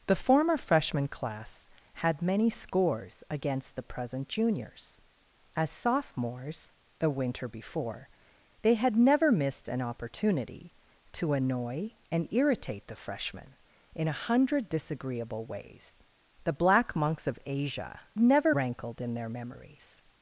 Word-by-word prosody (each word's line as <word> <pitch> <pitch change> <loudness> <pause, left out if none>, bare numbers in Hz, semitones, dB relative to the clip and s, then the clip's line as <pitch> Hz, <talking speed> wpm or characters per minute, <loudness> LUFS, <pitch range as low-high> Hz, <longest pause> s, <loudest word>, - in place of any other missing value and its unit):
The 195 - +6
former 300 - +5
freshman 155 - +3
class 110 -5 -7 0.3
had 165 -3 0
many 195 +6 +3
scores 180 - -1
against 140 -3 -4
the 130 - -7
present 125 +3 -7
juniors. 225 0 -2 0.6
As 160 -1 +1
sophomores, 145 - -2 0.3
the 160 - +3
winter 130 -3 -3
before, 110 -1 -7 0.5
they 225 +1 +7
had 240 0 +2
never 290 +6 +7
missed 140 - +1
an 125 +1 -2
opportunity 130 - -3 0.4
to 160 -4 -1
annoy 130 - -1 0.2
and 165 0 -1
irritate 245 - +1
the - - -11
freshmen - - -7 0.4
in 160 0 -1
a 150 - -3
hundred 260 0 +2
disagreeable 125 -7 -4
ways. - - -11 0.5
"The - - +1
Black 190 - +5
Monks 155 -1 0
of 135 -5 -3
Asia" 140 -1 -4 0.2
never 290 +6 +7
rankled 120 - -1
in 120 -1 -4
their 115 -1 -5
memories. 120 +1 -11
150 Hz, 130 wpm, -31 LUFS, -, 0.6 s, they